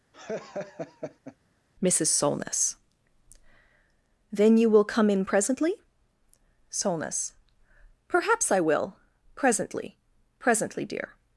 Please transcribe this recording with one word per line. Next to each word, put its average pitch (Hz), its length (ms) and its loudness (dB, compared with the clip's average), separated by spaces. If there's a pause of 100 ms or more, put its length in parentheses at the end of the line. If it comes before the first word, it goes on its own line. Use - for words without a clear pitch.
(1800)
Missus 175 300 0
Solness. - 640 -2 (1600)
Then 214 240 6
you 226 120 4
will 208 160 6
come 208 260 2
in 196 140 0
presently? 262 520 0 (920)
Solness. - 640 -6 (760)
Perhaps 381 440 0
I 190 100 4
will. 160 360 0 (380)
Presently, - 600 -2 (420)
presently, - 460 -2
dear. - 300 -12 (220)